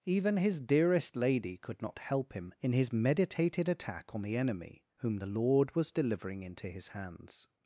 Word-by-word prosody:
Even 200 +2 +2
his 190 -2 +3
dearest 160 +7 +4
lady 125 -7 +1
could - - -11
not - - -7
help 135 -1 -2
him 90 -2 -9
in 130 -2 0
his 130 -1 +3
meditated 165 +8 +2
attack 175 - -4
on 110 - -4
the 105 +3 -3
enemy 120 -9 -3
whom 110 -3 -2
the 100 - -7
Lord 130 - +3
was 165 -1 +1
delivering 95 - -2
into 90 +1 -7
his 90 0 -2
hands. 95 -5 -8
125 Hz, 180 wpm, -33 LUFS, 100-165 Hz, -, dearest